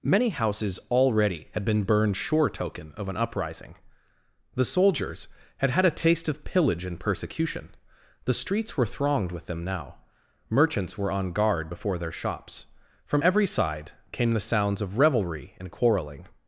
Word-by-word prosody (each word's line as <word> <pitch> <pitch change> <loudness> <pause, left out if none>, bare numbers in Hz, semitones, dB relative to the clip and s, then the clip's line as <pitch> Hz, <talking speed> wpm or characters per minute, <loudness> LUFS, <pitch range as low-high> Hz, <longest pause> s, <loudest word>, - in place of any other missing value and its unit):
Many 230 +5 +4
houses 105 - -1
already 110 -9 +2
had 105 - -4
been 105 0 +1
burned 105 -1 +2
sure 155 -1 +2
token 75 - -7
of 100 -1 -7
an 95 - -5
uprising. 115 0 -4 0.8
The 130 - +2
soldiers 185 +2 +2 0.3
had 135 - +1
had 185 +8 +3
a 180 - +6
taste 165 +1 +2
of 150 -1 -3
pillage 140 - +1
and 85 -2 -7
persecution. - - -3 0.6
The 125 - +2
streets 210 - 0
were 125 -5 +2
thronged 140 -9 -1
with 85 -2 -9
them 85 0 -6
now; 90 -6 -6 0.5
merchants 120 - +2
were 100 -1 -1
on 95 -2 -2
guard 100 -6 +1
before 90 +2 -4
their 85 -1 -5
shops; - - -6 0.4
from 145 +2 0
every 195 +4 +5
side 75 - 0 0.2
came 120 -1 +1
the 110 -2 +3
sounds 105 -2 +1
of 100 +4 -5
revelry 95 - +2
and 95 -1 -9
quarreling. 85 - 0
105 Hz, 165 wpm, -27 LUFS, 90-140 Hz, 0.8 s, a